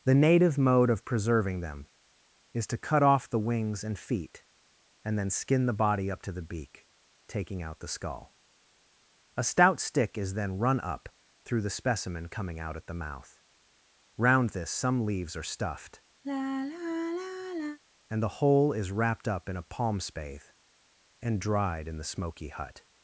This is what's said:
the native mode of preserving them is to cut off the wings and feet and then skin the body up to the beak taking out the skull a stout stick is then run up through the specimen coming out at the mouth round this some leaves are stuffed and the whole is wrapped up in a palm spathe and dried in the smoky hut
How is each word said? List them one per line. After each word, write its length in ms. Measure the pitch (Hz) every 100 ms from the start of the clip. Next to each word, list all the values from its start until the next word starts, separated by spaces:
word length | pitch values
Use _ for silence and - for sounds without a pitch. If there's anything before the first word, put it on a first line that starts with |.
the 120 | 131
native 420 | 139 151 170 175 139
mode 320 | 131 127 123
of 160 | 110
preserving 540 | - 120 104 117 98 90
them 280 | 85 73 71 _ _ _ _ _ _
is 100 | 120 110
to 100 | 117
cut 260 | - 151
off 260 | 139 139 -
the 80 | 113
wings 460 | 110 120 110 104
and 160 | 107 101
feet 460 | - 107 78 - _ _ _ _ _ _
and 160 | 110 107
then 100 | 98
skin 360 | - - 131 123
the 80 |
body 360 | 107 107 101 98
up 120 | 92
to 100 | -
the 100 | 87
beak 460 | 82 85 71 - _ _ _ _ -
taking 340 | 107 92 95
out 180 | 80 78
the 80 | -
skull 460 | - 80 60 - _ _ _ _ _ _ _ _ _ _ -
a 80 |
stout 340 | 117 - 180 175
stick 360 | - 143 113 -
is 180 | 98 98
then 220 | 101 95
run 220 | 120 131
up 300 | 90 78 - _ _ _
through 180 | - 117
the 140 | 101 -
specimen 540 | 131 107 92 87 85
coming 280 | - 95 80
out 180 | 80 78
at 100 | -
the 60 |
mouth 480 | 85 76 69 - _ _ _ _ _ _ _ _ -
round 360 | 120 131 117
this 200 | 95 82
some 340 | - 127 127 107
leaves 300 | 98 82 82
are 80 |
stuffed 560 | 82 - 95 71 - - _ _ 277 277 269 269 269 330 339 330 330 349 370 370 370 349 302 302 _ _ _
and 100 | 110
the 200 | 107 -
whole 300 | 143 139 147
is 200 | 110 92
wrapped 360 | 98 113 110 -
up 220 | 101 -
in 80 | 92
a 60 |
palm 360 | - - 117 101
spathe 520 | - - 73 71 - _ _ _ _ _ _ _
and 180 | 120 107
dried 480 | 101 104 98 82 80
in 80 | 80
the 140 | 78
smoky 380 | - 87 - 76
hut 360 | - 67 - _ _